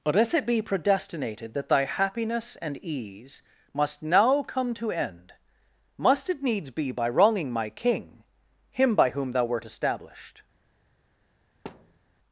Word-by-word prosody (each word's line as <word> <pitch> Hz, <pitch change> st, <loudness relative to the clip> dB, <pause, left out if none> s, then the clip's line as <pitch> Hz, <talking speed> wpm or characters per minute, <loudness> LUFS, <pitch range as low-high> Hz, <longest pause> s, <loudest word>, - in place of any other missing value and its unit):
But 150 Hz, -, 0 dB
if 225 Hz, +6 st, +4 dB
it 315 Hz, -7 st, +1 dB
be 235 Hz, -2 st, +2 dB
predestinated 175 Hz, -, -1 dB
that 140 Hz, -, -5 dB
thy 135 Hz, -, +4 dB
happiness 225 Hz, -, -1 dB
and 150 Hz, -4 st, -6 dB
ease 130 Hz, -, -6 dB, 0.3 s
must 150 Hz, +1 st, 0 dB
now 210 Hz, -, +5 dB
come 255 Hz, -2 st, -3 dB
to 230 Hz, -1 st, -3 dB
end, 90 Hz, -, -5 dB, 0.6 s
must 275 Hz, +7 st, +4 dB
it 355 Hz, -6 st, -2 dB
needs 215 Hz, -, -1 dB
be 135 Hz, +1 st, -3 dB
by 120 Hz, -2 st, -2 dB
wronging 180 Hz, -, +4 dB
my 115 Hz, -2 st, -3 dB
king, 240 Hz, -, -3 dB, 0.5 s
him 260 Hz, -4 st, +2 dB
by 125 Hz, -, +5 dB
whom 135 Hz, -2 st, -4 dB
thou 125 Hz, -1 st, +1 dB
wert 120 Hz, -1 st, -3 dB
established? 110 Hz, -, -4 dB
165 Hz, 140 wpm, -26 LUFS, -, 0.6 s, now